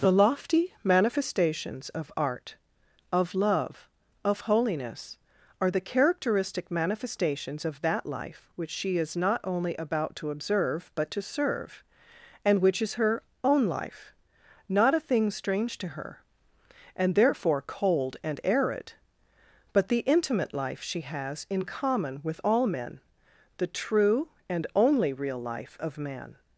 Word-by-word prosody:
The 190 - +6
lofty 285 - +4
manifestations 185 - +2
of 160 -2 -7
art, 135 -5 -3 0.6
of 180 0 +1
love, 205 +2 0 0.4
of 205 +1 0
holiness, 205 - 0 0.4
are 185 -1 +2
the 190 0 0
characteristic 215 - +1
manifestations 165 - -2
of 150 -2 -4
that 165 -1 0
life 145 -3 -8
which 165 -3 -6
she 185 0 -1
is 160 0 -2
not 195 +7 +2
only 175 -2 -2
about 155 -1 -3
to 150 - -5
observe 165 +2 -1
but 155 -1 -2
to 200 - -3
serve, 285 +8 -3 0.6
and 205 -1 +5
which 190 +2 +4
is 220 -1 -1
her 225 -1 +1 0.2
"own 275 0 +5
life"; - - -6 0.6
not 215 +9 +5
a 320 - +2
thing 230 -8 +2
strange 205 +4 -2
to 185 - -5
her, 150 -2 -11 0.7
and 185 +1 +1
therefore 180 - +4
cold 140 -4 0
and 155 -2 -4
arid; 255 +8 +1 0.8
but 195 -1 +4
the 235 -1 +1
intimate 275 - +2
life 135 -2 -4
she 175 - -4
has 140 -1 -6
in 190 -1 -1
common 180 - -2
with 160 0 -4
all 230 +4 +4
men, 125 - -5 0.6
the 180 - -1
true 215 - +2 0.2
and 170 -3 -2
only 235 - +5
real 135 -2 -5
life 120 -1 -8
of 160 -1 -5
Man. 140 -3 -8
185 Hz, 140 wpm, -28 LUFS, 155-220 Hz, 0.8 s, The